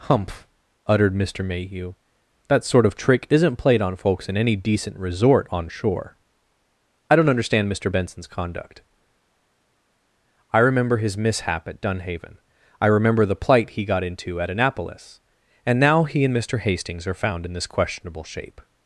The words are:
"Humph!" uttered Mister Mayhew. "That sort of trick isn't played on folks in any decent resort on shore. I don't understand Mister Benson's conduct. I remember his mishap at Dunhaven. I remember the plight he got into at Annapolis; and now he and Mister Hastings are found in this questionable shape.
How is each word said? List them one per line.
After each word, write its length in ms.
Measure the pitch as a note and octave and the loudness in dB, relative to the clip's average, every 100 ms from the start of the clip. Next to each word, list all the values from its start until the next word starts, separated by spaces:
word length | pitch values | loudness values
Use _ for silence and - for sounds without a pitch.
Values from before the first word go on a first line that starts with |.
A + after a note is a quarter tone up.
"Humph!" 420 | - B2+ F#2+ - - _ _ _ - | 2 0 0 -12 -18 _ _ _ 0
uttered 260 | G#2 G2+ | 2 2
Mister 300 | G2 G2 - | 2 -4 -6
Mayhew. 520 | F#2+ F2+ F#2 F#2 F2+ - _ _ _ _ _ | -8 -6 -8 -10 -12 -14 _ _ _ _ _
"That 160 | C#3 | 0
sort 220 | - B2+ | 4 4
of 100 | A2 | 4
trick 320 | - - B2+ - | 2 2 2 2
isn't 280 | D3+ E3+ B2 | 2 2 0
played 240 | C#3+ A#2 | 2 2
on 160 | F#2+ F#2 | 0 -2
folks 320 | G2+ F#2 - | -2 -2 -2
in 80 | G2 | -2
any 180 | A#2 | 0
decent 400 | G2+ G#2+ G#2+ - | 0 0 -2 -2
resort 540 | - F#2+ F2 B2 B2 - | -8 -8 2 4 4 2
on 180 | F2+ E2+ | -6 -8
shore. 500 | - A2 F2+ - _ _ _ _ _ _ _ _ _ _ | -4 -4 -4 -8 _ _ _ _ _ _ _ _ _ _
I 60 | |
don't 160 | D#3 D#3 | 4 4
understand 360 | B2 A2 A2 G2+ | 0 0 0 0
Mister 220 | G2 G2 | -2 -2
Benson's 400 | F#2 F2+ - - | -2 -4 -10 -12
conduct. 560 | - F2 F2 - - _ _ _ _ _ _ _ _ _ _ _ _ _ _ _ _ _ | -8 -8 -8 -14 -20 _ _ _ _ _ _ _ _ _ _ _ _ _ _ _ _ _
I 60 | A2+ | 4
remember 400 | B2 C3 B2 A#2 | 4 4 2 0
his 180 | A2 G2 | 0 0
mishap 500 | A2 G#2+ - E2 - | -2 -2 -4 -6 -8
at 140 | - | -8
Dunhaven. 600 | G#2 F#2+ F2+ E2+ - - _ _ _ _ | -6 -4 -6 -10 -12 -20 _ _ _ _
I 60 | G#2+ | 4
remember 360 | G#2+ A2+ A2+ | 4 4 4
the 160 | G2+ G2 | 2 0
plight 300 | - B2+ G#2+ | 4 4 4
he 160 | - G2+ | -6 -2
got 180 | F#2+ | -2
into 380 | F2+ F2 - E2+ | -2 -8 -8 -6
at 80 | F2 | -4
Annapolis; 720 | F#2+ C3 - F2 - - - _ _ _ _ | -2 -2 -2 -10 -12 -20 -20 _ _ _ _
and 160 | - B2 | -2 2
now 240 | C#3+ D#3+ | 4 4
he 220 | D3+ D3 C3+ | 2 0 0
and 80 | |
Mister 240 | B2 - A2 | 0 -2 -2
Hastings 500 | G#2 F#2 - F2 F2+ | -2 -2 -4 -8 -8
are 60 | |
found 320 | F#2 - E2+ F2 | -4 -4 -4 -8
in 80 | |
this 140 | F2 - | -8 -6
questionable 560 | - F2 - F2 E2 | -2 -4 -4 -14 -14
shape. 360 | - E2+ - - _ _ | -12 -14 -14 -20 _ _